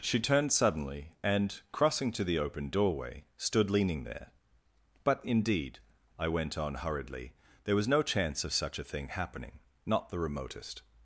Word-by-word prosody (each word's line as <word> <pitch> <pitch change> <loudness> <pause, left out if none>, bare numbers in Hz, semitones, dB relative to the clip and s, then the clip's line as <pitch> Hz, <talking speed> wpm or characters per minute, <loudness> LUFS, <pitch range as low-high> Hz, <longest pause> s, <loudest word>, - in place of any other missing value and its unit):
She 120 - +2
turned 140 +4 +4
suddenly, 75 +1 +2
and, 100 -1 +1
crossing 150 -4 +3
to 115 -3 -1
the 85 -3 +1
open 75 -1 -4
doorway, 100 -1 0
stood 105 -3 +2
leaning 95 -8 +2
there. - - -11 0.7
"But, 140 -1 +2
indeed," 110 - +1 0.4
I 80 - -1
went 80 -2 -1
on 75 -2 -3
hurriedly, 65 -1 -6 0.3
"there 100 - +3
was 105 +2 +2
no 145 +3 +6
chance 95 - 0
of - - -6
such - - 0
a - - -5
thing 70 -2 -7
happening - - -7 0.3
not - - 0
the 90 - -5
remotest. 75 -6 -6
90 Hz, 165 wpm, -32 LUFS, 75-110 Hz, 0.7 s, no